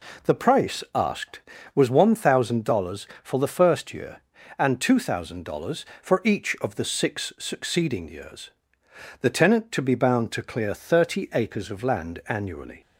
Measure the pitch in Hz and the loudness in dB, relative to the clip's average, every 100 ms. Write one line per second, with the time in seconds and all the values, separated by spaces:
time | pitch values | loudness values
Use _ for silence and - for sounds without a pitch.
0 | - - - 151 - 262 104 - - 127 | -20 -6 -2 2 4 4 2 -6 -6 -2
1 | 78 - - - _ - - - 127 135 | -2 -4 -12 -16 _ -20 -4 2 4 6
2 | 208 220 151 131 117 117 110 113 90 98 | 4 4 4 4 2 -2 0 -2 -2 -10
3 | - - - 131 139 - 180 139 - - | -12 -20 -6 -2 -2 4 4 4 -4 -12
4 | - - _ _ - - 143 127 - 262 | -14 -16 _ _ -20 0 0 2 2 2
5 | - 92 82 87 82 76 87 165 - - | 2 -4 -4 -10 -10 -8 -8 -10 -12 -20
6 | - 185 220 202 - - 107 - 117 - | 0 2 2 0 -2 -6 -6 -4 -6 -2
7 | 165 - - - - - - 175 165 107 | -4 -4 -12 -10 -12 -10 -4 -2 -2 -4
8 | 78 76 - - - _ _ _ _ - | -8 -14 -16 -18 -20 _ _ _ _ -20
9 | - - 135 - 170 233 220 - 135 123 | -20 -4 -2 4 4 4 0 -4 -2 2
10 | 131 123 110 - - 127 104 90 - 170 | 2 2 0 -6 -8 -4 -4 -6 2 2
11 | 170 - 190 143 110 113 90 98 123 107 | 2 -2 -4 -2 -2 -6 -8 -6 -2 -2
12 | 80 85 - 110 101 73 62 62 _ | -4 -12 -6 -4 -4 -8 -14 -18 _